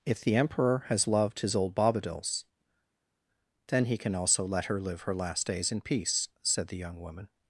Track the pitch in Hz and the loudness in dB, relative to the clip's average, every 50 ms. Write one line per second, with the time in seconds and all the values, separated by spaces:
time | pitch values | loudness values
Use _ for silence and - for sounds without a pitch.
0 | _ - 110 - - 123 107 117 139 156 - - 131 123 127 131 - - 117 101 | _ -2 -2 0 2 4 4 4 4 2 2 2 2 4 2 0 0 -2 0 0
1 | - 113 107 107 107 101 - - - 101 101 104 95 92 92 - 107 117 113 104 | 2 4 4 4 4 2 0 -4 -4 0 0 0 0 0 2 4 4 4 2 2
2 | 95 87 82 78 - - - - - _ _ _ _ _ _ _ _ _ _ _ | -4 -6 -8 -6 -6 -6 -6 -6 -8 _ _ _ _ _ _ _ _ _ _ _
3 | _ _ _ _ _ _ _ _ _ _ _ _ _ - 131 127 123 113 120 104 | _ _ _ _ _ _ _ _ _ _ _ _ _ 0 2 2 2 2 0 -2
4 | - 113 95 90 90 90 - - 95 92 98 92 87 - 104 98 95 92 87 85 | -2 -2 -2 0 4 4 4 4 4 0 -2 -2 0 0 -4 -2 -2 -4 -6 -6
5 | - - 95 92 90 85 82 - - - 98 90 90 - 113 104 _ - 151 117 | -4 -4 -4 -2 -4 -4 -4 -4 -4 -4 -4 -2 -2 -4 -4 -4 _ -4 -4 -2
6 | - - - - - - _ _ _ - - - 90 90 95 90 90 85 87 85 | -2 -2 -2 -2 -4 -6 _ _ _ -2 -2 -2 -2 -6 -8 -8 -8 -10 -10 -10
7 | 85 82 80 90 101 - _ _ _ | -12 -12 -10 -12 -14 -16 _ _ _